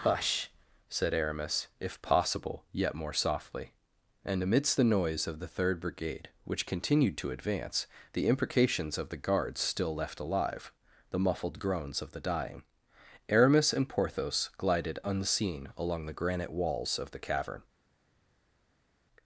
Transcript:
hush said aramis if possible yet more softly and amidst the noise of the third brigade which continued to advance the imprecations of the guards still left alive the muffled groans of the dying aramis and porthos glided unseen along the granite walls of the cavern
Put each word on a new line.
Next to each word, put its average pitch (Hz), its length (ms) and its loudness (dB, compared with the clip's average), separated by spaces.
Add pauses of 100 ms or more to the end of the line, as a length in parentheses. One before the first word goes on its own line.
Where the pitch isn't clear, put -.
hush - 460 0 (400)
said 85 240 0
aramis 76 540 0 (120)
if - 220 -6
possible - 720 0
yet 92 240 0
more 76 180 -4
softly - 600 -2 (520)
and 95 160 -2
amidst 113 380 2
the 127 80 6
noise 90 420 2
of 80 140 -6
the 87 80 -6
third 92 320 0
brigade 82 480 -6 (160)
which - 220 -4
continued 113 500 2
to 67 160 -4
advance - 560 -4 (240)
the 87 160 2
imprecations 120 680 2
of 76 120 -4
the 73 80 -6
guards 80 440 0
still 82 320 -2
left 78 280 -4
alive 85 500 -2 (400)
the 95 80 0
muffled 90 400 0
groans 85 420 -2
of - 120 -8
the 78 80 -8
dying 76 420 -4 (680)
aramis 139 440 6
and 135 160 0
porthos - 680 -2
glided 85 460 0
unseen 98 760 -2
along 82 300 -2
the 78 60 -6
granite 87 400 -2
walls 76 480 -2
of - 100 -6
the - 80 -12
cavern 69 440 -4 (1600)